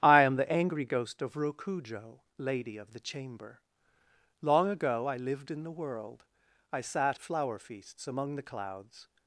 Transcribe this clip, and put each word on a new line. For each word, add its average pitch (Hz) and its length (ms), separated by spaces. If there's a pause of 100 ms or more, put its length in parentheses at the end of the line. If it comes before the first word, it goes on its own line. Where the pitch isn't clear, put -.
I 147 200
am 135 120
the 135 160
angry 170 340
ghost 120 360
of 131 140
Rokujo, 143 840 (180)
Lady 127 380
of 104 160
the - 60
Chamber. 120 600 (800)
Long 156 260
ago 135 380
I 139 100
lived 135 360
in 151 120
the 160 140
world. 120 480 (480)
I 135 80
sat 139 380
flower 139 400
feasts - 480
among 139 300
the 139 60
clouds. 98 680 (180)